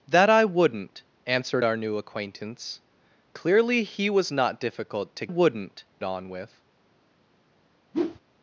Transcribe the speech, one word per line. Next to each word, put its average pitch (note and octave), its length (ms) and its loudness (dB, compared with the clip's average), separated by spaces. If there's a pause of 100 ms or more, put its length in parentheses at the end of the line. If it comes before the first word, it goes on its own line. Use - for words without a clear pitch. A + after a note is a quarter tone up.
"That F3 220 6
I A3 160 6
wouldn't," D#3+ 580 0 (220)
answered B2+ 400 0
our A2+ 140 2
new A2 200 -4
acquaintance. G#2 840 -10 (540)
Clearly A#3 480 2
he G3+ 280 -4
was F#3+ 220 0
not A#2+ 280 0
difficult G#2+ 560 -6
to A2 100 -10
wouldn't D#3+ 580 0 (180)
on F#2 280 -6
with. F#2 340 -14 (1800)